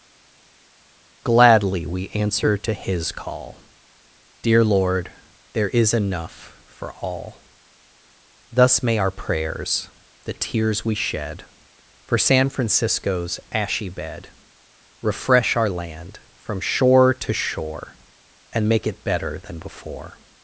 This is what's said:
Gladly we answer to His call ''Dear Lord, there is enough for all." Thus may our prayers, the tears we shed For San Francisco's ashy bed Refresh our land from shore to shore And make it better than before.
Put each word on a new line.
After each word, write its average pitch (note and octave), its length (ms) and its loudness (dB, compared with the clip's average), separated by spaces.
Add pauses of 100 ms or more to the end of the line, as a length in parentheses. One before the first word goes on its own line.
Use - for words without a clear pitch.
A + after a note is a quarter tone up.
(1200)
Gladly G#2+ 600 6
we F#2 240 -4
answer G#2 480 0
to - 160 -4
His F2 360 -4
call - 480 -10 (840)
''Dear A2+ 200 6
Lord, F#2+ 480 2 (440)
there G#2 160 0
is A#2 240 2
enough F#2+ 720 -4
for - 340 -12
all." F2+ 400 -8 (1120)
Thus B2+ 300 4
may A#2 160 0
our G2 160 0
prayers, - 760 -4 (340)
the - 80 -6
tears A2 500 -2
we A2 120 0
shed D#2 480 -6 (640)
For A#2 100 2
San C3+ 320 2
Francisco's G2+ 920 -2 (120)
ashy G#2+ 360 -4
bed D#2+ 420 -10 (760)
Refresh A#2+ 520 2
our A2+ 140 2
land E2+ 480 -8 (160)
from - 260 -6
shore B2+ 540 4
to - 200 -4
shore - 640 -6 (540)
And G#2+ 160 0
make A2 200 2
it - 180 -6
better E2+ 400 -4
than E2 160 -10
before. - 600 -12 (240)